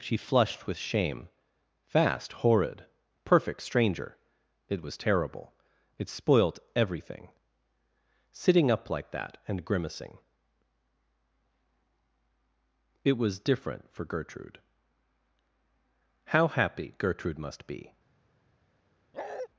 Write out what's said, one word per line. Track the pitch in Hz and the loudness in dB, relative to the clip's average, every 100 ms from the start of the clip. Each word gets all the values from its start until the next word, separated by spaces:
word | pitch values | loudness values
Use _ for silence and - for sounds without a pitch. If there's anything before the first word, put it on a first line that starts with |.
She | - 113 | -4 -6
flushed | - 127 107 - | 2 4 4 -2
with | - 90 | -8 -8
shame.... | - 110 82 62 - _ _ _ _ _ | -2 0 0 -4 -12 _ _ _ _ _
Fast, | _ 151 143 64 - | _ 2 2 -2 -10
horrid... | - 120 113 73 - - _ _ _ | 0 4 4 2 -6 -20 _ _ _
perfect | - 170 - - | 2 2 2 -10
stranger... | - 123 113 78 - - _ _ _ _ _ | -2 2 2 0 -8 -14 _ _ _ _ _
it | 95 | -6
was | 80 - | -6 -4
terrible... | 110 95 76 50 50 _ _ _ _ - | 0 0 0 -8 -16 _ _ _ _ -10
it | 113 | -10
spoilt | - - 131 90 - _ | -4 4 6 4 -2 _
everything. | 120 101 82 - - - _ _ _ _ _ _ _ _ _ _ | -2 0 -2 -10 -16 -16 _ _ _ _ _ _ _ _ _ _
Sitting | - - 175 139 | 0 4 6 6
up | 110 - | 2 0
like | 76 - | -6 -6
that | 67 50 - - | -8 -10 -12 -6
and | 95 | -6
grimacing.... | 85 98 80 - - - _ _ _ _ _ _ _ _ _ _ _ _ _ _ _ _ _ _ _ _ _ _ _ _ _ _ _ _ | 0 -2 -2 -8 -14 -18 _ _ _ _ _ _ _ _ _ _ _ _ _ _ _ _ _ _ _ _ _ _ _ _ _ _ _ _
It | 139 123 | 0 2
was | 110 95 | 0 0
different | - 131 - 60 - | 0 0 -2 -10 -14
for | - 80 | -12 -8
Gertrude. | 85 - - 50 - _ _ _ _ _ _ _ _ _ _ _ _ _ _ _ _ - | -6 -8 -12 -16 -20 _ _ _ _ _ _ _ _ _ _ _ _ _ _ _ _ -2
How | 160 165 | 2 2
happy | - 98 - 80 _ | 2 0 -2 -10 _
Gertrude | 98 85 87 78 | -2 -2 -4 -6
must | 71 - - | -10 -12 -12
be. | 73 - _ _ _ _ _ _ _ _ _ _ _ _ - - - - | -14 -14 _ _ _ _ _ _ _ _ _ _ _ _ -14 -12 -10 -12